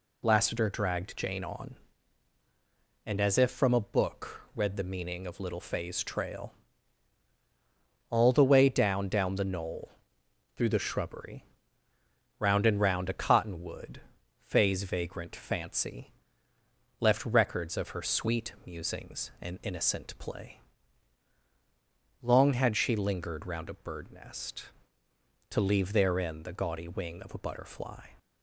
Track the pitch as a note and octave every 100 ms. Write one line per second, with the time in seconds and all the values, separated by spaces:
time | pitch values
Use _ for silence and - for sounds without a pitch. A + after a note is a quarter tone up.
0 | _ _ A#2 G#2+ - A#2 G#2+ - F#2+ F2
1 | F#2 - G2+ F#2+ E2+ - - B2+ _ _
2 | _ _ _ _ _ _ _ _ _ _
3 | - G2+ G2+ G2 B2+ - C3 A#2+ G#2+ C3
4 | F#2+ - - - - A#2 G#2 G2+ F#2 F#2
5 | F2 F2+ F#2 - F#2 F2 - F2+ F2 -
6 | - - F#2 F#2+ - _ _ _ _ _
7 | _ _ _ _ _ _ _ _ _ _
8 | _ A#2 B2 B2+ C3+ C3+ C3+ C3 G#2 G2
9 | G2+ G#2 F#2+ F#2+ G2 F#2 E2 - - _
10 | _ _ _ _ _ - A#2 G#2 - -
11 | E2+ - - A#2+ _ _ _ _ _ _
12 | _ _ _ _ G#2 G2+ A2 G#2 G2+ F#2
13 | F#2+ - - B2 A2 E2+ E2+ E2 - -
14 | - _ _ _ _ A#2+ G2+ F#2+ F#2+ F#2
15 | F2 - E2+ - - F#2 E2 - - A#2+
16 | B2+ _ _ _ _ _ _ _ _ _
17 | A2 G#2 A#2+ A2+ G2+ - E2 - F2 F2+
18 | - - A2+ A#2 - - - E2+ E2 -
19 | - - - - F2 F2+ G#2 F2 - -
20 | - - - - G2+ - _ _ _ _
21 | _ _ _ _ _ _ _ _ _ _
22 | _ _ A#2+ B2 C#3+ B2 B2+ A2 - A2
23 | G2+ F#2+ F2 D#2 F#2 E2 D#2 - - D#2
24 | D#2 F2 - - - - - - _ _
25 | _ _ _ _ _ - G2 G2+ F#2+ G#2
26 | F#2+ F2+ E2+ D#2+ D#2+ F2 F2+ E2 E2+ F2
27 | F2 E2+ - - E2 - - - - -
28 | - - _ _